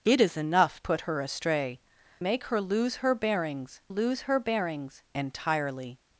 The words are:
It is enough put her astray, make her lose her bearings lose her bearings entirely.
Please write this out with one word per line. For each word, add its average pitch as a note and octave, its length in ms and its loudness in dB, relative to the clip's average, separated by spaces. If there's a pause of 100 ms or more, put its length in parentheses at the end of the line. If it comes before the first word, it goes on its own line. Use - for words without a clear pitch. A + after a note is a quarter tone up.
It B3 160 6
is G3 160 4
enough D#3+ 460 2
put D#3+ 240 -2
her D#3 180 -2
astray, C#3 600 -2 (380)
make G#3 260 -2
her A3 160 0
lose G#3+ 360 0
her C4 180 2
bearings E3 720 -2
lose A#3 340 0
her C4+ 180 2
bearings F3 640 -2 (120)
entirely. C3+ 880 -2 (180)